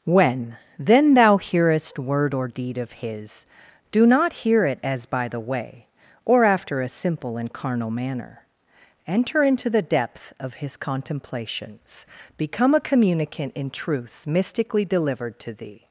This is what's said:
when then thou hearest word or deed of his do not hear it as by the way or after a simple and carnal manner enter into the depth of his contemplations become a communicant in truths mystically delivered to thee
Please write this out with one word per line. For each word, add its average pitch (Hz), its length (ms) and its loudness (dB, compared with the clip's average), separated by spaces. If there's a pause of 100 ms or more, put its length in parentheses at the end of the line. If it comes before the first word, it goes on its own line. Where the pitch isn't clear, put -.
when 131 520 2 (220)
then 254 340 6
thou 220 240 8
hearest 165 600 0
word 143 340 0
or 131 140 -4
deed 123 300 -8
of 120 140 -8
his 107 540 -12 (460)
do 220 140 6
not 277 280 4
hear 226 320 2
it 131 160 -2
as 131 240 -4
by 123 220 -4
the 120 120 -6
way 117 460 -8 (400)
or 240 180 4
after 185 380 2
a 127 80 -4
simple 143 480 -6
and 117 160 -6
carnal 120 380 -4
manner 120 520 -8 (640)
enter 247 360 0
into 269 260 0
the 220 120 2
depth - 580 -2
of 131 160 -10
his 143 200 -8
contemplations 131 1300 -8 (320)
become 240 380 2
a 302 60 4
communicant 170 760 0
in 139 140 -6
truths - 580 -6
mystically 196 580 -2
delivered 139 540 -2
to 117 140 -12
thee 107 260 -16 (120)